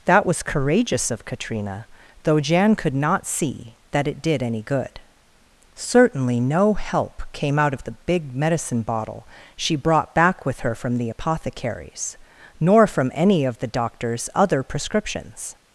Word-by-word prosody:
That 205 - +6
was 175 -4 0
courageous 155 - +1
of 115 - -7
Katrina 110 -4 -7 0.4
though 155 -2 +4
Jan 175 +9 +4
could 160 -8 -3
not 150 +8 +1
see 120 -7 -4 0.2
that 145 0 0
it 140 -1 -6
did 155 -4 0
any 115 -3 -3
good. 130 +4 -4 0.7
Certainly 135 - +3
no 185 +11 +3
help 165 -5 -4
came 145 -1 -2
out 145 -2 +3
of 135 - -7
the 115 - -10
big 145 +3 -3
medicine 150 -5 0
bottle 110 -1 -6 0.3
she 165 - 0
brought 155 +1 +1
back 175 +3 +4
with 135 -3 -4
her 120 -4 -2
from 120 +1 -3
the 120 -1 -3
apothecary's, 135 +3 -6 0.4
nor 210 +7 +8
from 140 -8 -1
any 170 -1 +4
of 125 -2 -3
the 130 - -4
doctor's 115 0 -4
other 180 -8 +3
prescriptions. 210 - -5
145 Hz, 155 wpm, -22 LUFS, 120-170 Hz, 0.7 s, nor